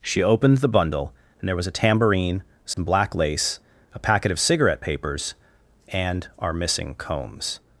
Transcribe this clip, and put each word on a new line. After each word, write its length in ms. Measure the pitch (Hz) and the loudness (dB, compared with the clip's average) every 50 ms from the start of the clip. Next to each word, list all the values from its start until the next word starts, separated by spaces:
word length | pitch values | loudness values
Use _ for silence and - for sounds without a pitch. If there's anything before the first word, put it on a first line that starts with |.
She 220 | - - - 95 90 | -6 -2 0 2 4
opened 340 | 101 113 110 - 135 135 | 4 4 6 6 6 6
the 100 | 131 135 | 6 4
bundle, 460 | 123 107 101 85 78 76 71 69 - - _ _ _ _ _ | 4 4 4 4 4 -2 -4 -6 -6 -12 _ _ _ _ _
and 80 | - | -4
there 80 | 95 92 | -4 -2
was 120 | 87 87 | -2 -4
a 100 | 95 - | -4 -4
tambourine, 680 | - - 110 110 110 117 107 101 92 92 90 90 95 - _ _ _ _ | 0 2 4 4 4 4 4 4 2 0 0 -2 -4 -6 _ _ _ _
some 180 | - - 92 85 | -8 -6 -4 0
black 300 | 85 90 95 104 - - | 0 2 2 2 0 0
lace, 460 | 82 80 76 76 71 - - - - _ _ _ _ _ _ - | 0 0 0 0 -2 -4 -4 -6 -10 _ _ _ _ _ _ -16
a 60 | - | -4
packet 320 | - - 107 98 - 104 | 0 0 0 2 2 -2
of 80 | 90 - | -2 0
cigarette 420 | - - 170 160 143 98 73 - | 0 0 2 4 4 2 2 0
papers, 540 | - 87 76 69 - 73 71 76 - - - _ _ _ _ _ _ _ _ _ _ - | -4 -6 -6 -4 -4 -6 -6 -6 -6 -10 -12 _ _ _ _ _ _ _ _ _ _ -6
and 380 | - 95 92 90 90 92 87 - _ - | -4 -4 -2 -2 -2 -4 -6 -8 _ -6
our 140 | 104 87 80 | -6 -4 -4
missing 420 | 85 85 85 - - - 71 - | -2 -2 -4 -4 -4 -6 -8 -10
combs. 680 | - - - 85 71 64 52 50 - - - - - _ _ _ _ | -12 -8 -6 -6 -6 -6 -10 -12 -10 -10 -10 -10 -12 _ _ _ _